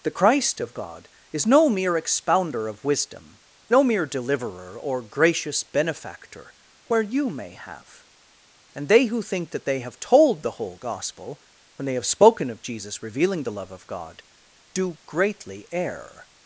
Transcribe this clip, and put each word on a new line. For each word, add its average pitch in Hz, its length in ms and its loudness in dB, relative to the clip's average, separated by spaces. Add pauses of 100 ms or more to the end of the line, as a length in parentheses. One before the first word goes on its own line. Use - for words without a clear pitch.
The 156 80 0
Christ - 480 4
of 120 140 -6
God 87 360 -12 (220)
is 151 140 -2
no 285 240 8
mere 185 260 0
expounder 160 720 0
of 107 160 -10
wisdom; 92 560 -2 (300)
no 262 140 6
mere 214 240 2
deliverer 117 720 -4
or 127 240 -2
gracious 151 600 0
benefactor; - 920 -6 (340)
where 226 160 2
you 247 260 -2
may 110 220 -8
have - 540 -18 (680)
and 143 140 -10
they 233 180 6
who 226 160 -6
think 185 300 -6
that 139 140 -8
they 135 160 -2
have 123 180 -14
told 247 440 4
the 113 80 -4
whole 95 260 -8
gospel, 110 640 -10 (340)
when 139 100 -8
they 135 80 -4
have 123 120 -4
spoken 202 440 6
of 110 120 -10
Jesus 104 420 -10
revealing 147 400 -2
the 120 80 -6
love 95 200 -8
of 95 160 -16
God, 85 360 -12 (500)
do 180 320 -2
greatly 196 680 -4
err. - 560 -6 (180)